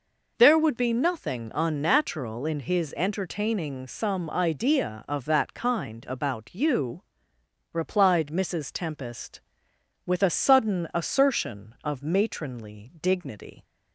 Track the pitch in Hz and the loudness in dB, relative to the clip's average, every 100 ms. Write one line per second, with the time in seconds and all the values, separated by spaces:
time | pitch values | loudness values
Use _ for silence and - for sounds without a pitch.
0 | _ _ _ _ 247 320 302 233 240 233 | _ _ _ _ 8 8 4 2 0 2
1 | 320 359 - 123 113 - 165 147 156 262 | 0 -2 -4 -4 -4 -2 0 0 2 2
2 | - 160 117 113 151 151 127 180 156 - | 0 -6 -6 -4 -2 -4 0 -2 -2 -2
3 | 190 208 180 - 214 214 151 131 131 - | -2 -2 -6 -4 -2 -2 -4 -6 -10 -4
4 | 214 185 165 170 170 147 254 302 131 110 | -2 -2 -2 0 0 0 0 0 0 -6
5 | - 143 131 151 123 - 247 233 127 113 | -4 -4 2 0 0 -2 -2 -2 -4 -8
6 | - 127 143 117 - 180 302 233 123 156 | -8 -4 -2 -4 -8 -2 0 2 0 -6
7 | _ _ _ _ _ _ _ 165 156 208 | _ _ _ _ _ _ _ -6 0 4
8 | 190 170 147 160 185 170 143 - 170 156 | 6 6 2 -2 0 -2 -4 -6 -6 -4
9 | 123 117 - - _ _ _ _ _ _ | -8 -8 -14 -18 _ _ _ _ _ _
10 | - 180 185 - - 262 220 185 170 170 | -2 2 2 2 6 6 6 -2 -2 -4
11 | - - 277 - 143 101 107 - 147 135 | -2 2 2 2 -6 -10 -14 -6 -4 -4
12 | 143 190 214 - 139 120 107 104 110 175 | 0 0 0 -2 -6 -6 -10 -12 -16 -4
13 | 180 185 156 107 - - _ _ _ | 0 0 -2 -10 -12 -16 _ _ _